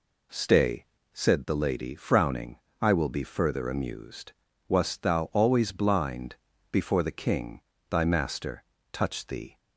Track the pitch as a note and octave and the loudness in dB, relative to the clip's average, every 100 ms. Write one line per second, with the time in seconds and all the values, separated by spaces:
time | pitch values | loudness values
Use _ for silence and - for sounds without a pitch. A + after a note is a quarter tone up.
0 | _ _ _ - - F2+ B1+ A#1 _ _ | _ _ _ -12 4 6 6 -2 _ _
1 | _ - - E2 C2 D2+ D2 B1 B1+ C#2+ | _ -2 2 2 0 -2 0 -2 -8 -10
2 | - A#2 D#2 B1 A#1 - _ _ A2 F2+ | 2 4 4 -2 -8 -14 _ _ 2 2
3 | D2 C2+ C2 - E2 C2 B1+ C2+ B1+ A1 | 2 -2 -6 -2 -2 0 -4 -4 -4 -8
4 | A1 - - _ _ _ _ F#2 - - | -14 -16 -18 _ _ _ _ 0 0 -2
5 | G2 E2 D#2+ G#2 A2+ B2+ G#2+ F#2 G2+ F#2+ | 0 0 0 2 4 2 0 0 0 0
6 | D2 B1 B1+ - _ _ _ G2+ - F#2 | -2 -6 -10 -14 _ _ _ -2 2 0
7 | D#2 - - D#2 A#1 A1 _ _ _ E2+ | 0 -4 -2 -2 -4 -14 _ _ _ 0
8 | E2 E2+ C2 - C#2+ A1+ _ _ _ - | 2 2 0 -6 -8 -10 _ _ _ -4
9 | G2+ - - B1+ A1 _ _ | -4 -4 -8 -10 -10 _ _